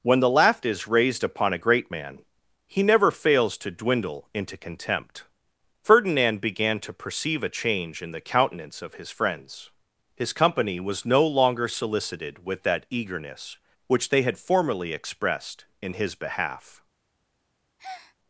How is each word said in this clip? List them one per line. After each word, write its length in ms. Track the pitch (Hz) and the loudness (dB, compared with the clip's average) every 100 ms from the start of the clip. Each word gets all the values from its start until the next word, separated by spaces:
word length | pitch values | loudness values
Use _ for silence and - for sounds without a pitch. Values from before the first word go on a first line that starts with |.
When 160 | 120 127 | 6 6
the 120 | 127 | 6
laugh 340 | 135 190 - | 6 6 4
is 220 | 120 95 - | -4 -4 2
raised 360 | 117 131 120 | 2 4 0
upon 300 | 107 - 101 | -4 0 -2
a 60 | 87 | 0
great 340 | 113 123 - | 2 2 0
man, 280 | 82 71 69 _ _ _ _ _ | -10 -10 -14 _ _ _ _ _
he 140 | 196 | 0
never 300 | 202 220 196 | 4 4 4
fails 460 | - 160 139 110 - | 2 2 4 2 -2
to 140 | 101 | -10
dwindle 580 | 87 110 123 92 71 _ | -4 0 0 -2 -8 _
into 220 | 104 98 95 | -8 -8 -12
contempt. 720 | - 85 - 90 - - - _ _ _ _ _ | -14 -10 -4 -4 -4 -20 -20 _ _ _ _ _
Ferdinand 560 | - 226 196 143 120 107 | 6 6 6 2 2 2
began 400 | 110 95 110 107 | -4 0 0 0
to 140 | - | -6
perceive 500 | 90 95 - 156 156 | -12 -10 -6 -4 -4
a 60 | 98 | -4
change 520 | - 117 101 82 78 | -4 -2 -2 -6 -10
in 100 | 85 | -12
the 100 | 80 | -12
countenance 600 | - 123 131 87 76 - | 0 2 2 -2 -14 -12
of 120 | 87 | -14
his 160 | - 82 | -14 -16
friends. 600 | - 104 78 69 - - _ _ _ _ _ | -2 -2 -2 -12 -20 -20 _ _ _ _ _
His 160 | 120 | -8
company 480 | - 165 165 107 90 | 2 2 4 -2 -2
was 240 | 95 98 | -6 -6
no 240 | 120 131 156 | 2 4 4
longer 400 | 135 127 120 117 | 4 2 2 -6
solicited 760 | - 113 107 - 87 76 71 87 | -4 -2 -2 -4 -8 -10 -10 -8
with 180 | 95 | -2
that 220 | 98 85 _ | 0 -2 _
eagerness 680 | 123 104 87 71 65 - - _ _ _ | -8 -6 -8 -10 -14 -18 -18 _ _ _
which 200 | 123 - | -2 2
they 140 | 139 | 0
had 160 | 123 92 | 0 -4
formerly 560 | - 185 160 98 87 | 0 0 2 -2 -4
expressed 720 | 78 - - 95 76 - - _ _ | -8 -10 -4 -2 -2 -8 -18 _ _
in 120 | 95 | -10
his 220 | 90 101 - | -4 -6 -6
behalf. 680 | 78 - 78 65 - - _ _ _ _ _ _ _ _ _ _ 762 719 - _ | -8 -6 -6 -8 -18 -20 _ _ _ _ _ _ _ _ _ _ -16 -16 -18 _